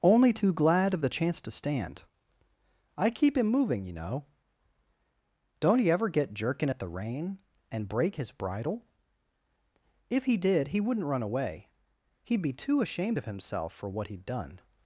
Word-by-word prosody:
Only 230 +7 +9
too 200 -3 +2
glad 175 +5 +4
of 170 -5 -1
the 130 - +2
chance 165 +3 -1
to 110 - -7
stand. 130 - -3 0.9
I 215 +4 +3
keep 285 +6 +3
him 240 -4 +4
moving, 230 - +2
you 90 - -9
know." 115 - -6 1.3
"Don't 215 +5 +6
he 195 -10 +4
ever 180 +7 +3
get 150 - 0
jerking 130 +7 -1
at 130 - -2
the 95 - -5
rein, 125 - -6 0.3
and 110 -2 -5
break 160 - 0
his 140 -7 -6
bridle?" 110 - -5 1.2
"If 260 +1 0
he 245 -4 +4
did 180 -7 +3
he 205 - 0
wouldn't 215 -4 0
run 135 -4 -1
away. 120 +6 -4 0.5
He'd 235 -5 0
be 145 -5 -1
too 280 - +1
ashamed 220 +2 -1
of - - -3
himself 95 -5 -5
for 100 - -9
what 105 +1 -5
he'd 95 -3 -12
done." 125 -7 -7
155 Hz, 175 wpm, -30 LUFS, -, 1.3 s, Only